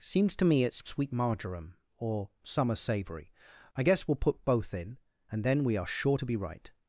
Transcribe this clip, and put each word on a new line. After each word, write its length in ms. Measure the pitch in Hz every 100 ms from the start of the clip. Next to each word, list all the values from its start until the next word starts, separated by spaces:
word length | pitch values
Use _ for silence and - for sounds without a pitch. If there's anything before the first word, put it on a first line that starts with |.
"Seems 320 | - 190 202 -
to 80 |
me 180 | 180 143
it's 140 | 123 -
sweet 360 | - - 139
marjoram 640 | 123 123 107 98 87 80 - _ _
or 340 | 117 107 98 _
summer 320 | - - 123 110
savory. 560 | - 104 95 82 - _ - - -
I 80 | -
guess 260 | 135 185 -
we'll 80 | 139
put 300 | - - -
both 260 | 120 -
in, 280 | 92 90 127 _ _ _
and 120 | 110
then 200 | 120 143
we 120 | 131 107
are 120 | 87
sure 320 | - 139 139
to 100 | 123
be 80 |
right. 380 | 113 90 80 - _